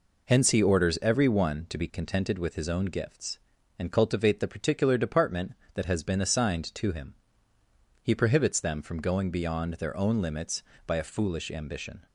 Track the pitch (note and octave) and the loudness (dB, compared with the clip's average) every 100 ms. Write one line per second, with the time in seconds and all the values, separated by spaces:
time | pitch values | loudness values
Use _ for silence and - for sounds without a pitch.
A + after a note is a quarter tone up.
0 | _ _ - B2+ B2+ A#2 G2 F#2+ E2+ D#2+ | _ _ 2 4 6 4 6 6 4 2
1 | A2 A#2 C#3 G#2 E2 D2+ E2 D#2+ E2 - | 0 4 4 4 2 -2 -8 -6 -6 -4
2 | E2 F#2+ F#2+ F#2+ E2 - D#2 E2+ F#2+ E2+ | -2 -2 0 -2 -2 -4 -2 -2 -2 -4
3 | - _ - - _ _ _ - C#3 - | -8 _ -12 -12 _ _ _ -8 -2 2
4 | A2 G#2+ G#2+ G2+ F#2+ - - D3+ C3+ B2 | 2 4 2 2 -4 -2 -2 2 2 2
5 | A#2 E3 E3 F2+ F#2 - _ - F2+ F2 | 2 2 0 -2 -6 -10 _ -8 -2 -2
6 | D#2+ F#2+ F#2+ - A2+ E2+ - - G#2+ D#2+ | 0 -2 0 0 0 0 -6 -4 -4 -4
7 | C2+ - _ _ _ _ _ _ _ _ | -10 -18 _ _ _ _ _ _ _ _
8 | - A2+ A#2 D3 A#2 - E2+ D2+ - E2+ | -2 2 4 4 2 0 -4 -4 -6 -4
9 | F2+ F#2 F#2+ F2 E2 E2 E2+ E2 D2+ - | -2 0 -2 -2 -2 -2 -4 -4 -6 -2
10 | G2 A2+ E2+ D2+ E2 - _ - - E2 | 0 0 -2 -4 -6 -10 _ -16 -4 -4
11 | D#2 - G#2 D#2+ - D#2 D2 D2 - D2+ | -2 -4 -2 -4 -6 -10 -8 -10 -10 -16
12 | _ | _